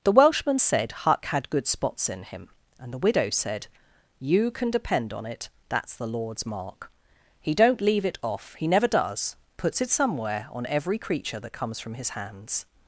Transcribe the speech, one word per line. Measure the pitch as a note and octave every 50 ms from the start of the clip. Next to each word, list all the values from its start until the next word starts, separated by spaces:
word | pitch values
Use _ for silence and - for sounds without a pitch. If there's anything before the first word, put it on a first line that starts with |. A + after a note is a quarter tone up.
| _
The | G3
Welshman | G3+ B3+ C#4 D#4 D4+ - - C#4+ C4+
said | C4 - - - A2 A2+ - -
Huck | - - - D3+ - -
had | - - C#3+ - _
good | - C#3+ B2
spots | - - - - C3 - - - -
in | F#2+ F#2+ F#2+
him, | - - F2+ F2+ - _ _ _ _ _ -
and | B2+ A#2+ A#2+
the |
widow | B2+ D#3 G#3 A#3 F3+ A2 G#2
said: | - - - G#2 G#2+ G#2 - - _ _ _ _ _ _ _ _ _ _
"You | C3 C3+ E3+ G3+ A3+ A#3+
can | A#3 - B3+ A#3+
depend | A#3 A#3 A#3 - G3 C3+ A#2 G#2+ A2
on | G#2+ A2
it. | A2+ A#2 - - - _ _ _
That's | _ A#2+ A#2+ - - -
the | - A#2+
Lord's | A2+ A2+ A#2 A2+ A2+ A2+ - -
mark. | A2+ G#2+ G2 F#2 F#2+ - _ - - _ _ _ _ _ _ _ _ _ _
He | _ D#3 D3+
don't | F3+ A3 B3 C4 -
leave | G3+ G#3+ G#3+ G#3 F#3+
it | F#3 - - -
off. | A#2 G2+ - - - -
He | - D#3
never | D#3+ F3+ G3+ A#3
does. | A#3 - D#3+ F#2 F#2+ G2+ - - - - _ _ _ _
Puts | - - E3 - -
it | B3+ A#3+
somewhere | - - C#4 B3 E3+ B2 A2+ G#2+ G#2 G#2+ A#2 - -
on | A#2+ A#2+
every | - C#3+ D3 D3 F3 G#3 A3
creature | - - F3 D3+ - - - G#2+
that | G2+ A2
comes | - - C3 A2+ A2+ -
from | - A#2 A2
his | B2+ B2+ -
hands." | - A2+ G2+ G2+ F#2+ G2 G#2+ - - - - _ _ _ _